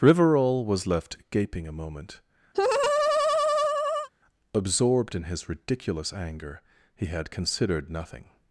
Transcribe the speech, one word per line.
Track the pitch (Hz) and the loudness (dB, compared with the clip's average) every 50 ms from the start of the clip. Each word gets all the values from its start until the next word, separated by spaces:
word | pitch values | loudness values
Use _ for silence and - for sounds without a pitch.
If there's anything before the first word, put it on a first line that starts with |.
Rivarol | - 139 170 175 170 160 156 139 131 127 127 127 117 | 10 8 8 8 6 6 6 4 4 2 2 0 0
was | 104 101 92 - | 0 0 0 2
left | 95 87 82 - - - - - _ | 0 0 0 0 -6 -16 -16 -14 _
gaping | - 107 101 - - 92 82 | 0 0 0 0 -4 -10 -8
a | 80 78 | -8 -10
moment. | 80 80 80 76 73 80 92 - - _ _ _ _ _ _ _ - 392 494 440 539 539 571 571 605 587 605 587 605 571 622 571 640 587 622 605 605 605 587 605 571 605 571 640 587 605 523 _ _ _ _ _ _ _ _ - | -8 -10 -10 -10 -12 -14 -16 -18 -20 _ _ _ _ _ _ _ 0 2 2 2 2 2 2 2 2 2 2 2 2 2 2 2 2 2 2 2 2 0 0 0 -2 -2 -2 -4 -4 -6 -10 _ _ _ _ _ _ _ _ -4
Absorbed | 107 95 95 - - 123 123 127 127 117 - - | -4 -2 -2 0 2 2 2 2 2 0 -2 -6
in | 90 78 | -8 -6
his | 82 87 80 - | -6 -8 -8 -6
ridiculous | - 82 - _ - 127 123 - - 90 78 78 - | -8 -10 -10 _ -4 -4 -4 -2 -6 -6 -4 -6 -8
anger, | - 98 87 82 80 78 78 73 71 - _ _ _ _ _ _ _ | -8 -8 -8 -8 -8 -10 -12 -14 -16 -16 _ _ _ _ _ _ _
he | _ 104 | _ -6
had | 78 87 82 80 - | -4 -4 -6 -6 -6
considered | - - 90 - - - 123 95 87 78 69 80 | -6 -6 -4 -4 -2 -2 0 0 0 -2 -4 -6
nothing. | 82 82 82 - - 62 - - _ _ _ _ | -8 -8 -8 -10 -14 -20 -20 -20 _ _ _ _